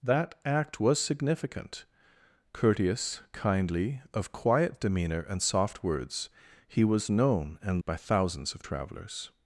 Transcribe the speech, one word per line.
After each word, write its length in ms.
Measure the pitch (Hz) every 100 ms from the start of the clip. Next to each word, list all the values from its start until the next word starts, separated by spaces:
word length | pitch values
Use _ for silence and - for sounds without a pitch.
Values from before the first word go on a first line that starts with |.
That 300 | 123 139 170 -
act 340 | 139 147 147 -
was 200 | 110 147
significant. 840 | - 147 139 160 143 - - - - _ _ _ _ _ _
Courteous, 680 | - 113 104 92 113 - - -
kindly, 680 | - 107 95 90 85 104 135 -
of 160 | 110 -
quiet 480 | - 120 127 170 -
demeanor 420 | 104 92 85 82
and 220 | 82 95
soft 400 | - 98 101 -
words, 480 | 92 73 64 - - - - - _
he 160 | -
was 280 | 107 107 -
known 480 | 104 135 101 73 78
and 220 | 101 90
by 120 | 85 82
thousands 580 | - 95 95 73 64
of 80 | -
travelers. 720 | - 71 65 - - - - _